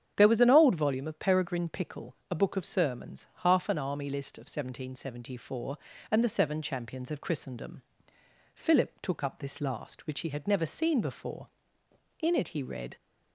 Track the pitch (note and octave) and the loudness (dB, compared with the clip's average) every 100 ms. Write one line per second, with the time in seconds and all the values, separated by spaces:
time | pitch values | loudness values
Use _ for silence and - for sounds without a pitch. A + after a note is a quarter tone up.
0 | _ - G#3+ A3 A#3+ C#4+ D4+ E3 D3 C3 | _ 6 6 8 8 8 8 6 0 0
1 | C#3+ D#3 - F#3 F3 F3 E3+ - F3+ - | -6 -4 2 2 2 -2 -4 -4 -8 -8
2 | - _ _ D#3+ G3 G3 - - D3+ B2 | -12 _ _ 0 0 0 -2 0 0 -2
3 | - C3+ - _ F3+ F3+ - E3 C3+ C#3+ | -10 -14 -18 _ 2 2 2 -2 -2 -4
4 | C#3+ C#3 - - - - B2+ B2 C3 C3 | -4 -4 -6 -12 -8 -6 -6 -6 -8 -8
5 | C#3 A#2+ A#2+ B2 - B2+ B2 C#3+ - - | -8 -8 -10 -10 -8 -6 -6 -8 -12 -20
6 | - A3+ A#3 - D3 D3+ D3 C3 A#2 C3 | -2 0 2 2 0 0 -4 -6 -6 -10
7 | B2 D3 - D#3+ - A#2+ B2 B2+ _ _ | -8 -8 -4 -4 -4 -10 -10 -12 _ _
8 | _ _ _ _ _ - - D4 - _ | _ _ _ _ _ -4 4 4 4 _
9 | - F3 - - C#3 - C#3+ A2+ - - | -6 -2 -4 -4 -10 -4 -2 -4 -8 -10
10 | - D3 D#3+ C#3+ E3 G3 D#3+ - D#4+ D4 | -8 -6 -4 -4 0 0 0 -2 0 0
11 | D#3 - B2+ - - _ _ _ _ _ | -2 -4 -8 -8 -14 _ _ _ _ _
12 | _ _ D#4+ F4 F3 D#3 B2+ B2 B2 - | _ _ 0 0 0 -6 -6 -6 -8 -12
13 | _ _ _ | _ _ _